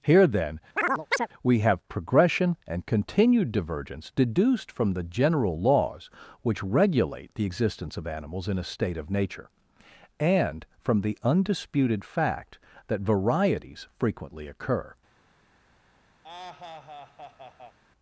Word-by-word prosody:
Here, 180 +6 +8
then, 80 - -1 0.8
we 125 -2 +4
have 105 -5 +2
progression 175 - +3
and 85 +2 -6
continued 205 - +3
divergence 80 -9 -6
deduced 190 - +2
from 110 -5 -1
the 90 -1 -4
general 115 - +1
laws - - +2 0.3
which 115 -4 -1
regulate 155 - +1
the 105 -3 -2
existence 95 -4 -3
of 85 - -7
animals 80 +4 -8
in 100 -2 -1
a 90 - -5
state 85 0 -4
of 75 -1 -9
nature, 100 -1 -3 0.7
and 160 - +1 0.2
from 105 -4 +1
the 105 0 -2
undisputed 145 - +1
fact - - -3 0.3
that - - -2
varieties 110 - 0
frequently 75 -1 -4
occur. 70 - -5
105 Hz, 110 wpm, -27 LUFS, -, 0.8 s, Here